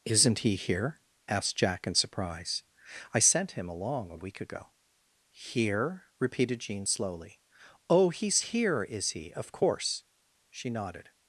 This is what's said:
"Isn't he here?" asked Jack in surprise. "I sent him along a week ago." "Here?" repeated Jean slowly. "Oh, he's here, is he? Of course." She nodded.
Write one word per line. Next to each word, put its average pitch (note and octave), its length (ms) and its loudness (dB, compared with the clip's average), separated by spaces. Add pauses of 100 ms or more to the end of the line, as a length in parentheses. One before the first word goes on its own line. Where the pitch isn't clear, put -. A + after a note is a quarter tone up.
"Isn't A2 340 6
he G#2+ 160 2
here?" G2 440 -2 (280)
asked - 280 -2
Jack F2+ 300 0
in F2+ 100 -4
surprise. - 680 -2 (500)
"I A#2+ 60 4
sent F3 320 6
him F2+ 180 -6
along G2 400 -4
a E2 60 -12
week F#2+ 260 -10
ago." - 300 -10 (580)
"Here?" A#2+ 760 -2 (140)
repeated B2 400 0
Jean G2 280 -6
slowly. F2+ 560 -4 (480)
"Oh, F3+ 200 8
he's G3+ 320 0 (100)
here, F#3+ 320 2
is G2 280 -4
he? E2 220 -10
Of - 180 -8
course." - 520 0 (460)
She - 200 -8
nodded. G2+ 400 -6 (200)